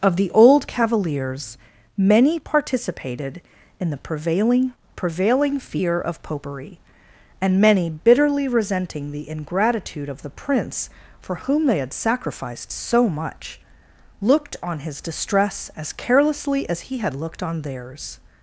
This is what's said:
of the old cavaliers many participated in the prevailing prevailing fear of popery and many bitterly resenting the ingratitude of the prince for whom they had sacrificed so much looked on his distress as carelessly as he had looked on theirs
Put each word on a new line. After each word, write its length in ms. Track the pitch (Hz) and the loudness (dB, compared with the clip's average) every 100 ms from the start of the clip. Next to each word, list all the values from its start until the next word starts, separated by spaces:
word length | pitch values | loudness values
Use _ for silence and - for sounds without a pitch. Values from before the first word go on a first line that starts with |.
of 120 | 196 | 2
the 160 | 175 196 | 2 2
old 340 | 214 240 285 | 8 8 8
cavaliers 920 | - - 226 220 175 143 131 131 - - - _ _ - | 2 -2 0 0 0 -2 -4 -8 -12 -18 -20 _ _ 0
many 420 | 190 214 269 330 | 4 6 6 2
participated 1000 | - 302 285 247 - - 135 123 139 165 _ _ _ _ | 0 0 0 -4 -4 -6 -8 -6 -8 -10 _ _ _ _
in 100 | 170 | -4
the 60 | 147 | -4
prevailing 760 | - 151 160 170 220 254 254 - _ | -6 -4 0 2 4 2 0 -4 _
prevailing 640 | - 175 160 196 262 285 269 | -4 -4 0 2 2 2 -2
fear 400 | - 156 180 175 | -4 -4 -2 -2
of 240 | - 160 | -4 -8
popery 560 | - 151 143 139 160 185 _ _ _ - _ - | -8 -8 -6 -10 -12 -18 _ _ _ -20 _ -4
and 200 | 190 190 | 2 4
many 280 | 214 202 170 | 6 4 2
bitterly 580 | 156 - 247 294 285 277 | 2 6 6 6 2 0
resenting 640 | 240 190 190 180 151 143 | 0 0 -2 -4 -6 -6
the 180 | 147 147 | -8 -8
ingratitude 800 | 156 147 180 220 233 - 151 143 | -10 -4 0 0 0 -6 -8 -8
of 140 | 135 | -8
the 60 | 143 | -10
prince 600 | - - 262 139 - - - - - | -10 -2 -2 -2 -8 -10 -14 -20 -20
for 160 | - 175 | -8 -6
whom 300 | - 294 302 | 0 2 2
they 120 | 175 | 0
had 140 | 135 | -2
sacrificed 760 | - 226 240 165 - 127 120 - | -2 -2 0 -4 -6 -10 -10 -12
so 380 | - - 233 240 | -12 0 2 2
much 500 | 151 151 - - - - - _ _ - - | 0 -6 -10 -18 -18 -20 -20 _ _ -20 -4
looked 340 | 202 302 - - | 2 2 2 -10
on 180 | 175 156 | -6 -6
his 200 | 156 143 | -6 -8
distress 680 | - - - 196 202 - - | -8 -8 0 2 2 -2 -14
as 160 | - 151 | -12 -12
carelessly 760 | - - 254 294 294 - 277 277 | -10 2 4 4 -2 -2 -2 -2
as 120 | 175 | -6
he 160 | - 262 | -6 -4
had 180 | 208 135 | -4 -4
looked 260 | 160 - | -8 -6
on 200 | 170 165 | -6 -4
theirs 560 | 143 131 123 143 - - - _ | -6 -10 -12 -14 -14 -14 -20 _